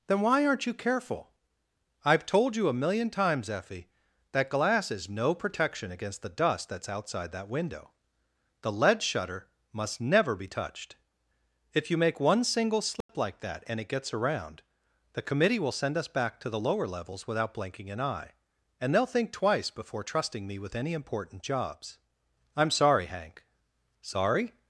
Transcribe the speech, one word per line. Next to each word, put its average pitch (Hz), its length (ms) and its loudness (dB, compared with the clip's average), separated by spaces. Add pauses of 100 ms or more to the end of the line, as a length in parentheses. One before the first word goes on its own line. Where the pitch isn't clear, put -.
"Then 196 140 4
why 262 240 4
aren't 277 200 2
you 240 80 -2
careful? - 580 -2 (720)
I've 156 220 6
told 220 300 4
you 214 120 2
a 131 60 4
million 190 360 0
times, 160 400 2
Effie, 95 400 -8 (420)
that 135 180 2
glass 185 420 2
is 92 180 -6
no 117 260 2
protection 156 560 -4
against 98 300 -8
the 107 80 -8
dust 139 420 0
that's 95 200 -8
outside 98 420 -6
that 95 180 -10
window. 127 420 -6 (720)
The 110 100 -2
lead 160 300 4
shutter 95 480 -4 (220)
must 107 280 -6
never 139 360 2
be 95 120 -10
touched! - 480 -8 (760)
If 151 200 -2
you 160 60 2
make 165 220 2
one 185 240 4
single 220 380 0
slip - 340 -8
like 107 240 -4
that 90 280 -8
and 113 120 -4
it 107 100 -10
gets 135 220 -4
around, 107 520 -4 (500)
the - 80 -4
Committee 185 380 2
will 135 120 0
send 143 260 -2
us 160 100 -4
back 120 320 -2
to 127 100 -8
the 107 100 -2
lower 151 280 0
levels 92 400 -8
without 113 260 -2
blinking 95 360 -8
an 101 100 -6
eye. 120 340 -4 (460)
And 135 160 2
they'll 247 100 6
think 240 260 0
twice 190 380 2
before 107 340 -8
trusting 117 440 -4
me 98 140 -8
with 104 160 -8
any 127 180 -2
important 107 480 -6
jobs." - 600 -4 (540)
"I'm 151 160 4
sorry, 139 360 6
Hank." 82 400 -12 (560)
"Sorry? 117 500 0 (180)